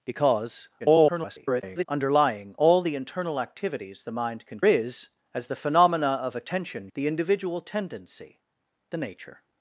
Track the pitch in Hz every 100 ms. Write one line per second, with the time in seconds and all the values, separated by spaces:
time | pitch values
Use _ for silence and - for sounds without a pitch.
0 | - 120 143 110 117 - - _ 131 160
1 | 151 170 160 - - 127 95 95 175 143
2 | 135 147 143 107 101 - 160 180 175 143
3 | 131 185 175 143 117 - 196 135 98 98
4 | - 117 117 117 - 107 202 147 117 123
5 | - _ _ 131 120 131 147 160 180 165
6 | 143 135 127 117 - 185 175 120 98 -
7 | 147 156 165 196 185 170 - 214 190 107
8 | 90 - - _ _ _ _ _ _ 165
9 | 120 90 - - _ _